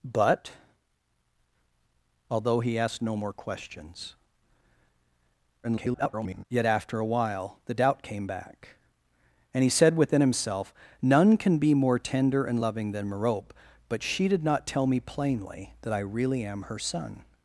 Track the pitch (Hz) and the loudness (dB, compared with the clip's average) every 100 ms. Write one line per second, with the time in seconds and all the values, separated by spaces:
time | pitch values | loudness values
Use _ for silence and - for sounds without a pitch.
0 | 131 113 107 - - - _ _ _ _ | -4 2 4 2 -2 -20 _ _ _ _
1 | _ _ _ _ _ _ _ _ _ _ | _ _ _ _ _ _ _ _ _ _
2 | _ _ _ 113 117 117 120 113 113 - | _ _ _ -2 2 0 0 0 -2 -2
3 | 113 107 104 - - 95 - 87 78 82 | -4 -4 -6 -8 -10 -10 -10 -16 -18 -16
4 | - _ _ _ _ _ _ _ _ _ | -18 _ _ _ _ _ _ _ _ _
5 | _ _ _ _ _ _ 120 113 123 123 | _ _ _ _ _ _ -4 -2 -2 -2
6 | - 110 101 95 95 120 113 107 - 113 | -2 -4 -8 -10 -4 0 2 0 -2 -4
7 | 110 120 110 98 92 - - 120 131 - | -2 0 -2 -4 -8 -12 -8 2 2 2
8 | - 104 98 92 - - - _ _ _ | -8 -8 -8 -8 -12 -20 -20 _ _ _
9 | _ _ _ _ _ 131 131 - 160 165 | _ _ _ _ _ 2 2 6 4 6
10 | 143 143 139 120 - 98 98 _ - _ | 2 4 4 2 -4 -6 -8 _ -20 _
11 | 131 139 196 220 196 160 151 143 131 123 | 4 6 8 6 4 2 4 4 4 0
12 | - 135 135 139 123 120 113 110 107 104 | 0 0 0 0 0 -2 -2 -2 -6 -4
13 | 101 98 113 104 - - - _ _ 113 | -6 -2 -2 -2 -8 -20 -20 _ _ -6
14 | - - 190 196 156 147 - 143 131 127 | -4 -2 0 2 2 0 -2 0 2 0
15 | - - 143 120 95 - 95 - 113 104 | -2 -4 -2 -2 -6 -14 -16 -12 -6 -4
16 | 101 110 127 131 104 101 98 110 - 85 | -4 -2 -2 -2 -4 -8 -10 -8 -6 -6
17 | 101 101 - _ | -8 -12 -20 _